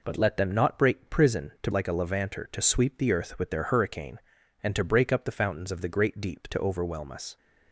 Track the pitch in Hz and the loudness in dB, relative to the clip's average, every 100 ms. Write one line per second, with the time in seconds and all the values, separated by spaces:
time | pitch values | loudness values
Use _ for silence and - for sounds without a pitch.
0 | - 78 107 - 98 104 131 - 131 - | -6 0 0 2 0 2 0 4 2 2
1 | _ - 147 107 71 _ - 98 95 85 | _ 4 4 4 -8 _ -2 -2 0 -2
2 | 87 98 98 - - - - - 123 - | -2 -2 -4 -6 -10 -2 0 2 0 0
3 | 131 95 - - 92 80 76 123 98 - | 0 0 -2 -6 -4 -4 0 0 0 -4
4 | 69 - _ _ _ _ 104 101 92 113 | -12 -14 _ _ _ _ -4 -2 4 4
5 | 131 127 - - 101 78 92 87 90 98 | 4 0 -2 -2 -2 -2 -6 -4 -2 2
6 | 107 - 98 - - - 98 90 87 80 | 0 0 -6 -6 -6 -2 -2 -2 -4 -4
7 | 71 64 - - _ _ _ | -10 -12 -14 -18 _ _ _